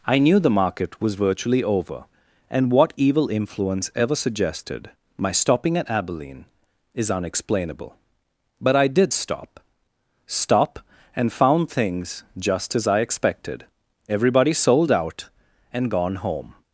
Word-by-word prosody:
I 130 +3 +3
knew 155 +9 +6
the 155 - +3
market 90 -2 -2
was 110 -1 -1
virtually 100 +6 0
over, 95 -7 -3 0.4
and 130 -1 +1
what 135 +6 +5
evil 140 +1 +2
influence 100 -3 -3
ever 120 +5 0
suggested 115 -7 -4 0.3
my 95 0 -3
stopping 125 - +2
at 170 - -3
Abilene 85 - -6 0.5
is 110 -1 -2
unexplainable. 90 -2 -4 0.6
But 130 +1 +2
I 140 0 +5
did 185 +8 +3
stop - - -4 0.7
stop, - - +1 0.4
and 120 -2 -1
found 150 +4 +3
things 90 -10 -4
just 95 +2 -2
as 120 -2 0
I 100 -1 +3
expected, 115 - -3 0.4
everybody 125 +7 +3
sold 165 +1 +4
out 80 -1 -1 0.4
and 125 -1 -2
gone 90 0 -1
home. 95 - -7
110 Hz, 135 wpm, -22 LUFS, 95-130 Hz, 0.7 s, knew